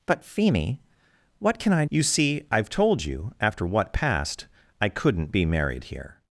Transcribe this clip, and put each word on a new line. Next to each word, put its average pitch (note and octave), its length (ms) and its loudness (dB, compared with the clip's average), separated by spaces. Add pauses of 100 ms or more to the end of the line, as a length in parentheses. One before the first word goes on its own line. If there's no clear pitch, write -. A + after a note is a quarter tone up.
"But, - 180 0
Feemy, B2+ 560 0 (600)
what G#3+ 200 0
can G3+ 140 2
I? D#3 160 2
you D3+ 120 2
see D3 500 0
I've A2 180 0
told G3 340 2
you D2+ 360 -6
after G#2 260 0
what G2 280 0
passed F2+ 520 -2 (360)
I G#2 80 2
couldn't F2 420 0
be F#2 140 2
married D2 400 -2
here." - 320 -14 (140)